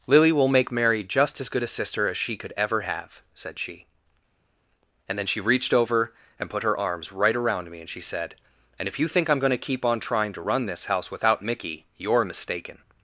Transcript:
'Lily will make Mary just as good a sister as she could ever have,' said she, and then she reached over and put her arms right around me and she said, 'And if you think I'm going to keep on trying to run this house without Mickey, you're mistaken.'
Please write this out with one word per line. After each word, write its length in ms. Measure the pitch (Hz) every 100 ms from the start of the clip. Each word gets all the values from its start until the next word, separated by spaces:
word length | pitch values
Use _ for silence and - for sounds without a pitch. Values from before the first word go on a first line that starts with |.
| -
'Lily 240 | 147 160
will 160 | 151 135
make 240 | 131 127
Mary 320 | 120 117 110
just 360 | 98 135 143 -
as 100 | 131
good 140 | 127
a 40 | 120
sister 400 | - 107 - 101
as 100 | 92
she 180 | -
could 180 | 107 104 -
ever 240 | 107 110
have,' 400 | 92 85 85 - _
said 240 | - - 80
she, 260 | - 85 _ _ _ _ _ _ _ _ _ _ _ _ -
and 80 | 101
then 100 | 101
she 140 | -
reached 320 | 98 123 -
over 400 | 123 113 117 113 _ _ _
and 100 | 95
put 140 | 104
her 120 | 110 104
arms 360 | 98 87 -
right 240 | 95 104 120
around 340 | 120 98 85
me 100 | 85
and 80 | 80
she 120 | 92
said, 340 | - 87 82 - _ _ _ _
'And 100 | 95
if 100 | -
you 80 | 160
think 240 | 180 156
I'm 100 | 143
going 160 | 135 123
to 120 | -
keep 180 | 127 120
on 140 | 117
trying 320 | - 113 107
to 100 | 95
run 260 | 90 123 110
this 200 | 87 -
house 260 | 95 -
without 300 | 95 113 110
Mickey, 460 | 110 120 82 80 _ _
you're 260 | 98 120
mistaken.' 560 | 101 - - 87 - 73 _ _